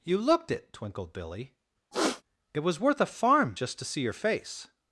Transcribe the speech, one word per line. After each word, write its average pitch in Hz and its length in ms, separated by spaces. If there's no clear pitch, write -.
"You 175 140
looked 302 320
it," - 240
twinkled 98 400
Billy. 92 400
"It 151 60
was 156 200
worth 262 220
a 185 60
farm 240 480
just - 260
to - 60
see - 160
your 113 120
face!" - 540